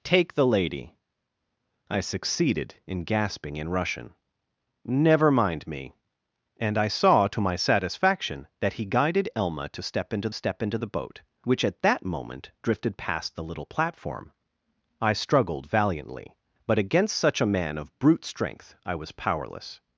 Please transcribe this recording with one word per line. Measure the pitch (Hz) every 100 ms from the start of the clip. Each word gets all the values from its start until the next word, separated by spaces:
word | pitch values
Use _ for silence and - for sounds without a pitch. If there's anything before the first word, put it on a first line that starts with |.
"Take | - 185 175
the | - 131
lady!" | 107 85 71 60 _ _ _ _ _ _ _ _ _ _
I | 101
succeeded | - 98 - - 160 80 67 - -
in | 92
gasping | 82 107 104 - 73
in | 76 80
Russian. | 90 85 - - _ _ _ _ _ _ _
"Never | - 131 160 156 151
mind | 131 98 78 82
me," | 71 65 _ _ _ _ _ _ _
and | 110
I | 107 107
saw | - 190 135 101
to | -
my | 98
satisfaction | 87 - 107 90 - 190 190 - 71 71 _
that | 101
he | - 98 120
guided | 147 180 190
Elma | 113 92 76 71
to | -
step | - - -
into | 107 104
step | - 104 -
into | 107 110
the | 113
boat, | 85 60 - _ _
which | 120 127
at | 104 -
that | 190 247
moment | - 78 58 64 - _
drifted | - 107 117 -
past | - 80 -
the | -
little | 80 82
platform. | - - 165 - - 58 - _ _ _ _ _ _ _
I | 110
struggled | 107 - 147 92 73 -
valiantly, | 110 104 80 64 65 50 _ _ _
but | - 110
against | 95 165 208 -
such | 156 -
a | 110
man | 98 80 76
of | 73 _
brute | 139 165
strength | - - 90 - - _
I | 92
was | 85 -
powerless. | - 104 80 58 50 - - _